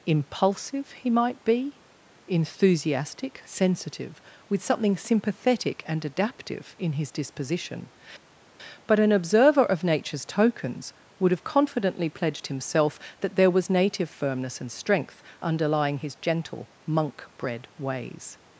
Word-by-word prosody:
Impulsive 190 - 0
he 250 - -3
might 240 +1 +2
be, 250 +5 0 0.5
enthusiastic, 165 - 0
sensitive, 185 -2 -2 0.3
with 200 -1 -1
something 215 -7 +2
sympathetic 225 +3 0
and 160 0 -3
adaptive 190 - -5
in 170 -4 -2
his 145 -1 -4
disposition; 150 +3 -6 0.9
but 215 -1 +5
an 215 0 +6
observer 220 - +7
of 185 -6 0
nature's 150 -4 -1
tokens 220 +4 0 0.3
would 185 -2 +3
have 180 - -1
confidently 245 - +1
pledged 155 -1 -3
himself 150 +3 0 0.2
that 195 - -3
there 190 -1 +7
was 185 0 +1
native 185 -2 +2
firmness 130 -2 -4
and 125 - -8
strength 180 - -1 0.2
underlying 150 -4 +1
his 145 -1 -8
gentle, 165 -1 -4 0.2
monk 155 -3 -1
bred 125 0 -6
ways. 135 -4 -7
175 Hz, 125 wpm, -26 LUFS, 150-210 Hz, 0.9 s, observer